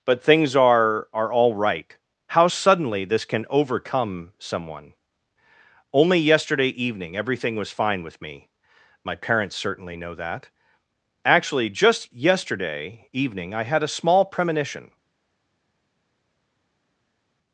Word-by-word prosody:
But 125 -1 +1
things 155 -3 +5
are 115 -5 +4
are 110 0 -2
all 120 -1 +3
right. 100 -7 -3 0.3
How 170 +1 +5
suddenly 165 - +2
this 110 +4 -2
can 110 -2 -4
overcome 125 - -2
someone! 75 -4 -10 1.0
Only 165 +6 +5
yesterday 155 -3 +3
evening 105 -8 -6
everything 120 0 -3
was 100 - -6
fine 105 -4 -2
with 80 - -17
me. 70 -2 -15 0.5
My - - -7
parents - - -2
certainly 90 -2 -7
know 85 0 -11
that. 85 0 -9 0.8
Actually 110 - +3
just 230 - +2
yesterday 120 - -2
evening 110 -9 -5
I 115 0 -4
had 155 +6 0
a 150 - -2
small 175 +5 +3
premonition. 165 - -4
120 Hz, 115 wpm, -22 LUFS, 95-150 Hz, 1.0 s, things